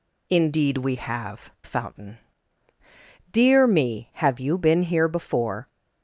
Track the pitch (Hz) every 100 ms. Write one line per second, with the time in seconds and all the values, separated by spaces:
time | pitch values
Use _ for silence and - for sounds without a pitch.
0 | _ _ _ 175 160 151 143 131 135 127
1 | - 117 104 101 - _ - 123 113 -
2 | 101 117 _ _ _ _ _ _ _ -
3 | - _ _ 220 247 269 254 175 127 113
4 | 120 - 147 127 135 180 156 170 175 165
5 | 160 165 - 131 113 101 - _ _ _